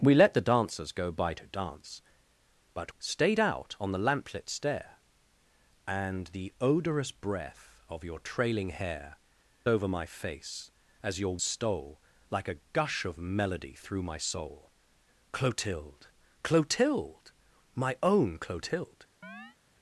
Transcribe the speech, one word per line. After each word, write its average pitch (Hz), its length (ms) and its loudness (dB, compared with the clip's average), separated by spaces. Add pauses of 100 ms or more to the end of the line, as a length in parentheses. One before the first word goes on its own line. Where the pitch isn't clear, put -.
We 139 120 10
let 190 180 8
the 95 160 2
dancers 113 420 2
go 90 200 -2
by 85 240 0
to - 100 -16
dance; 82 560 -8 (720)
But 82 260 -8
stayed 214 400 2
out 117 400 0
on 98 140 0
the 92 100 0
lamplit 131 460 -2
stair, - 480 -4 (920)
And 95 420 -2
the 95 300 -10
odorous 151 520 0
breath - 760 -8
of 85 160 -10
your 82 180 -8
trailing 110 500 -2
hair 78 480 -8 (500)
Over 104 180 4
my 87 180 -2
face - 680 -10 (300)
as 98 200 -4
your 92 200 0
stole 80 580 -2 (300)
Like 95 180 -2
a 87 120 -6 (120)
gush 151 320 0
of 85 140 -4
melody 90 560 -2
through 98 300 -4
my 80 140 -4
soul; 76 520 -8 (640)
Clotilde, 87 760 -4 (340)
Clotilde, 165 880 2 (420)
my 131 300 0
own 160 340 4
Clotilde!" - 600 -6 (840)